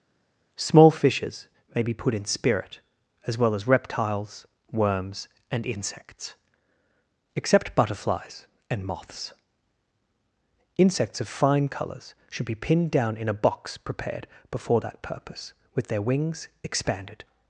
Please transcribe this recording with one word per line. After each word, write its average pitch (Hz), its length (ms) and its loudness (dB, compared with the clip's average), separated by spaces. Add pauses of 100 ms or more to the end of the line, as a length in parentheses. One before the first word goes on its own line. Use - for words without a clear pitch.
(560)
Small 160 340 10
fishes - 560 -2 (280)
may 120 60 0
be 113 140 -2
put 123 180 -2
in 101 140 -6
spirit, - 540 -2 (460)
as 117 120 -4
well 113 160 4
as 101 120 -6
reptiles, 107 800 0 (260)
worms, 98 560 -2 (240)
and 120 140 -4
insects - 720 -10 (1000)
(except - 400 2
butterflies 104 720 -2 (240)
and 101 160 -4
moths); - 480 -10 (1400)
insects 175 440 2
of 107 80 -6
fine 143 400 2
colours - 440 -10 (160)
should - 160 -8
be 113 100 -6
pinned 165 360 0
down 113 260 0
in 110 120 -2
a 104 100 -2
box - 400 -2
prepared - 480 -8 (240)
before 117 300 0
that - 200 -12
purpose, - 540 -12 (180)
with 127 140 -4
their 104 140 -4
wings 143 480 -2 (160)
expanded. - 580 -6 (260)